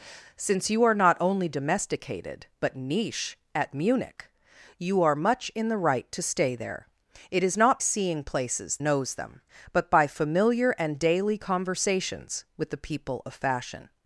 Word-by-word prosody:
Since 195 Hz, -2 st, 0 dB
you 220 Hz, +2 st, +3 dB
are 225 Hz, -2 st, +6 dB
not 180 Hz, -5 st, +6 dB
only 180 Hz, 0 st, +1 dB
domesticated, 155 Hz, +6 st, -4 dB
but -, -, -2 dB
'niche' 140 Hz, -, -3 dB, 0.2 s
at -, -, -2 dB
Munich, 210 Hz, -, -1 dB, 0.5 s
you 185 Hz, 0 st, +1 dB
are 150 Hz, -2 st, +5 dB
much 235 Hz, -, 0 dB
in 225 Hz, 0 st, -2 dB
the 225 Hz, -1 st, 0 dB
right 170 Hz, -6 st, +1 dB
to 180 Hz, -, -5 dB
stay 130 Hz, -6 st, +1 dB
there. 115 Hz, -1 st, -9 dB, 0.4 s
It 180 Hz, 0 st, +1 dB
is 190 Hz, +1 st, +2 dB
not 235 Hz, +4 st, +6 dB
seeing 175 Hz, -7 st, 0 dB
places 125 Hz, -3 st, -3 dB
knows 140 Hz, -4 st, 0 dB
them, -, -, -12 dB, 0.3 s
but -, -, +1 dB
by 150 Hz, -, +7 dB
familiar 210 Hz, -, +2 dB
and 150 Hz, -3 st, -2 dB
daily 190 Hz, +7 st, +2 dB
conversations 185 Hz, 0 st, -2 dB
with 155 Hz, -, -5 dB
the 150 Hz, -, -6 dB
people 140 Hz, -4 st, -7 dB
of 135 Hz, -, -11 dB
fashion. 130 Hz, -2 st, -4 dB
180 Hz, 160 wpm, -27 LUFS, 150-205 Hz, 0.5 s, by